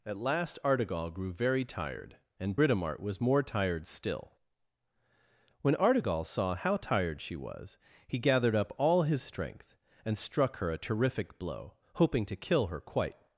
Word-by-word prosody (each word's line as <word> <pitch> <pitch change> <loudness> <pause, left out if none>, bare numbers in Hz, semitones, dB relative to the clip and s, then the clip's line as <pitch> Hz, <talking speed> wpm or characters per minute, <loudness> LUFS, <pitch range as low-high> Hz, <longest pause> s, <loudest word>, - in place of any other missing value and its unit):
At 105 -2 -6
last 145 +9 -1
Artegall 105 -12 +1
grew 95 +1 -5
very 130 +8 +1
tired, 125 - -8 0.2
and 95 +1 -3
Britomart 105 - +3
was 100 -1 -5
more 135 +4 +5
tired 95 - -1
still. - - -6 1.2
When 140 +1 +4
Artegall 195 - +3
saw 95 -3 -1
how 185 - +1
tired 85 - -1
she - - -6
was, - - -11 0.3
he - - -3
gathered 125 -3 +4
up 105 -2 +1
all 170 +6 +5
his 150 -4 +1
strength - - -9 0.3
and 110 -1 -1
struck 135 +5 0
her 85 -4 -2
a 80 - -2
terrific 120 +7 -1
blow, - - -8 0.2
hoping 140 -10 +4
to 100 -2 -7
kill - - +2
her - - -7
quite. - - -3
120 Hz, 160 wpm, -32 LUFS, 95-140 Hz, 1.2 s, more